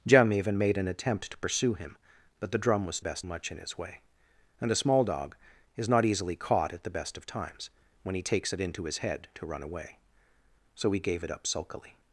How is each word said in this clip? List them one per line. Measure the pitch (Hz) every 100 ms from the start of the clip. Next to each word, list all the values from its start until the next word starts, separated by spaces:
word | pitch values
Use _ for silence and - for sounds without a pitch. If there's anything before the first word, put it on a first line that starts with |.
| -
Jem | 131 113
even | 101 98 101
made | 101 101
an | 92
attempt | 90 127 104 -
to | -
pursue | 92 - 127
him, | 101 80 - _ - _ _
but | 101
the | 107
drum | 117 104 92
was | -
best | - -
much | 90 85 -
in | -
his | - -
way, | 85 - _ _ _ _ _ _
and | 120
a | 110
small | 139 135
dog | 110 73 71 - - - _ -
is | 113
not | 117
easily | 113 98 90 85
caught | - 104 78
at | 87
the | -
best | 85 80 -
of | -
times | 113 90 - - _ _ _
when | 95
he | 95
takes | - 101 -
it | 92
into | 95 -
his | 80 -
head | 110 71 -
to | - 80
run | 73
away. | 73 85 76 - _ _ _ _ _ _ _
So | - 107
he | 98
gave | 92 87
it | 82
up | - -
sulkily. | 87 80 - - _ _